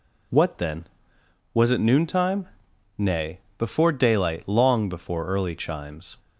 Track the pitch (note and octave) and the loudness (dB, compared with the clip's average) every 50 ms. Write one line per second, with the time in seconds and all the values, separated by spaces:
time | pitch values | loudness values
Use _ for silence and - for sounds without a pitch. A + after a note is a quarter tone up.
0 | _ _ _ _ _ _ A#2+ C#3 F3 F3 - - F2+ D#2+ D2+ D#2+ E2 _ _ _ | _ _ _ _ _ _ 2 2 2 2 0 -4 -4 -4 -4 -6 -10 _ _ _
1 | _ _ _ _ _ _ _ _ _ _ _ A2+ A#2 A#2+ B2 G#2+ G#2+ A2+ B2+ D3 | _ _ _ _ _ _ _ _ _ _ _ 2 2 4 2 2 2 4 4 2
2 | E3 D#3 - F#3 F3+ F#3 G3 G3+ F3+ - - _ _ _ _ _ _ _ _ - | 2 0 -2 -2 0 0 -2 -4 -8 -10 -20 _ _ _ _ _ _ _ _ -4
3 | G2+ F#2+ F2 E2 D#2 D#2 E2 - _ _ _ _ A#2 G#2+ - - E3 E3+ D#3 B2+ | -2 0 0 -2 -4 -6 -10 -14 _ _ _ _ -8 -4 0 2 2 2 2 2
4 | C3 A#2 A2 G2+ F#2 E2+ E2 E2 - - G#2 A2+ B2+ C3 B2 A2+ G#2+ G2 F2 E2 | 2 2 4 2 2 0 -2 -4 -4 -2 2 2 4 4 2 2 0 -2 -4 -8
5 | - - F2 E2 D#2+ E2+ F#2+ G2 F#2+ F2 E2 D#2+ - - D#2+ D2+ D2 D2 D2+ D#2 | -6 -6 -4 -4 -2 -2 -2 -2 -2 -4 -6 -8 -8 -8 -8 -8 -8 -12 -14 -14
6 | - - - _ _ _ _ | -14 -16 -16 _ _ _ _